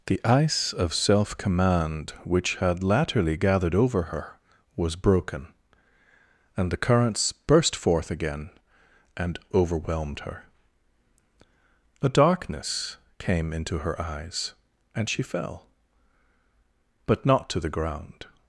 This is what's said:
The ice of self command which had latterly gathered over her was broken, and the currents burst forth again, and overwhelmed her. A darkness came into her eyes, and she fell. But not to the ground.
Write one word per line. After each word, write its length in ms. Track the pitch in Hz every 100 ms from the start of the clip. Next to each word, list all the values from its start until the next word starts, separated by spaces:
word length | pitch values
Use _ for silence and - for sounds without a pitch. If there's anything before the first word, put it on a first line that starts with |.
| -
The 120 | 95
ice 480 | 113 131 156 - -
of 200 | - -
self 440 | - - 104 104 -
command 720 | 101 90 92 87 80 78 - -
which 320 | - 90 -
had 280 | - 92 87
latterly 560 | 95 110 165 113 80 80
gathered 380 | 98 95 87 90
over 280 | 127 107
her 360 | 82 76 - - _ _ _ -
was 200 | 85 85
broken, 580 | 101 92 - 76 69 _ _ _ _ _ _ _ _ _ _ -
and 160 | 90
the 60 | -
currents 540 | - 120 120 104 -
burst 420 | - - 156 - -
forth 340 | 101 82 -
again, 400 | 80 78 73 - _ _ _ _ _ _ -
and 200 | 87 80 _
overwhelmed 680 | 101 85 82 78 82 76 69
her. 240 | - - - _ _ _ _ _ _ _ _ _ _ _ _ _ _ _
A 80 | 139
darkness 880 | 143 151 180 - 76 - - - - _ _
came 340 | - 87 80
into 280 | 80 80 85
her 220 | 80 -
eyes, 520 | 80 73 82 - - - _ _ _ -
and 140 | 110
she 120 | -
fell. 460 | 131 175 160 92 _ _ _ _ _ _ _ _ _ _ _ _ _ _ -
But 200 | 107 143
not 240 | 131 -
to 100 | 90
the 100 | 80
ground. 580 | 82 80 76 - - - _